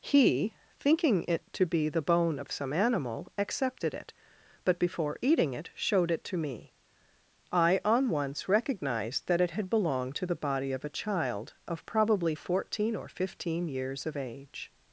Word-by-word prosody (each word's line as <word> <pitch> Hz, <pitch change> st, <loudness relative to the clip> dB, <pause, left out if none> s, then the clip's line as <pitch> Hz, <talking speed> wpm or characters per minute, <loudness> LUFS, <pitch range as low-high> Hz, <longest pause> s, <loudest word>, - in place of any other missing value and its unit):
He, 250 Hz, -7 st, +5 dB, 0.2 s
thinking 290 Hz, -, +4 dB
it 170 Hz, -2 st, 0 dB
to 185 Hz, -, +3 dB
be 160 Hz, -2 st, +1 dB
the 165 Hz, +2 st, 0 dB
bone 170 Hz, -1 st, +2 dB
of 140 Hz, -1 st, -9 dB
some 140 Hz, -1 st, -3 dB
animal, 165 Hz, -, 0 dB
accepted 255 Hz, +6 st, -1 dB
it, -, -, -10 dB, 0.5 s
but 180 Hz, -1 st, +3 dB
before 165 Hz, -4 st, -1 dB
eating 255 Hz, -, +4 dB
it 150 Hz, +8 st, -7 dB
showed 185 Hz, -5 st, +2 dB
it 165 Hz, -, 0 dB
to 185 Hz, -, -3 dB
me. 145 Hz, -8 st, -5 dB, 0.8 s
I 175 Hz, +1 st, +5 dB
on 240 Hz, +4 st, +4 dB
once 145 Hz, -1 st, -2 dB
recognized 145 Hz, -, 0 dB
that 175 Hz, -1 st, +3 dB
it 175 Hz, -1 st, +2 dB
had 185 Hz, +2 st, -4 dB
belonged 140 Hz, -, 0 dB
to 185 Hz, -, -2 dB
the 175 Hz, -1 st, -1 dB
body 135 Hz, -3 st, -2 dB
of 130 Hz, -1 st, -4 dB
a 150 Hz, -, -4 dB
child, 145 Hz, -, -3 dB
of 170 Hz, -1 st, -6 dB
probably 215 Hz, -7 st, +2 dB
fourteen 210 Hz, +7 st, -1 dB
or -, -, -7 dB
fifteen 175 Hz, -2 st, -3 dB
years 135 Hz, 0 st, -4 dB
of 155 Hz, -, -3 dB
age. 135 Hz, 0 st, -8 dB
170 Hz, 170 wpm, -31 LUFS, 140-200 Hz, 0.8 s, He